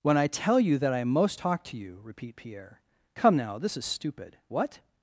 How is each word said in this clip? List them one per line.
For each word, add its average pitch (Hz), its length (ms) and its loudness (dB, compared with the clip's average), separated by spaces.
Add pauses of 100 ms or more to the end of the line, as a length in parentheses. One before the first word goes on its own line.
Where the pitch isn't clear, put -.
"When 147 160 4
I 147 100 4
tell 226 320 2
you 175 200 4
that 135 140 2
I 123 100 -2
most 147 360 2
talk 180 280 -2
to - 120 -12
you!..." 95 260 -14
repeat 113 340 -14
Pierre. 101 440 -16 (340)
"Come 220 200 6
now, 110 240 -2
this 170 180 -6
is 120 80 -8
stupid. - 520 -8 (100)
What?" 185 320 -4 (240)